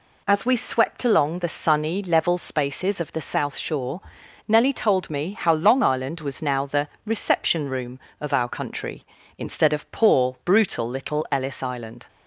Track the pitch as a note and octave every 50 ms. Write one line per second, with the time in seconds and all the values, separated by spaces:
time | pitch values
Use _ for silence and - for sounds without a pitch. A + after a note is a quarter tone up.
0 | _ _ _ _ _ G3 G3+ G3+ - A#3+ B3+ A#3 - - - - G#3+ - _ -
1 | - B3 G#3+ E3 C#3+ D3+ E3 F3+ F3 E3+ - - - E3+ D3+ D3+ D3+ D#3 F3 G3+
2 | G3 F3+ E3 D#3+ - F3+ F3 F3 - - - D#3 C#3+ C#3+ - - - F#3+ G3+ -
3 | D#3+ - - D#3+ - - - E3 D3 C#3+ - - - - E3 C#3 B2+ B2 D3+ F#3+
4 | - - - - - - - - _ - G#3+ A3+ A#3+ C#4 C4 - - A3 G3 F#3
5 | F3+ - D#3 C#3+ D3 F#3 G#3 - - E3 D#3+ D#3 E3 G3+ B3+ C#4 G#3+ C#3+ C3 C3
6 | B2+ C#3 E3+ - D#3+ C#3+ C3+ - D#3+ D3 C#3 C3+ C#3 C#3 - D3 D3 - - _
7 | _ G#3 A3+ - - - C#4+ - - - - E3 D3 C3+ C3 C3 B2 A#2+ B2+ C3
8 | - - _ _ D3 C#3+ C#3+ C3 A#2+ B2 - - C3+ - - - - A2+ - -
9 | _ _ - _ - - _ - - G#2 - - D#3+ D3 D#3 D3 - _ - -
10 | A3+ G#3+ E3 C3 B2+ B2+ C3 _ _ - F#3+ A3 G#3+ - - - A2+ A#2+ B2 C3+
11 | - - D3+ D3+ - - C#3+ C3+ C3 C3+ C3+ - C3+ B2+ B2+ B2 A#2 A2 A#2+ C#3
12 | - - _ _ _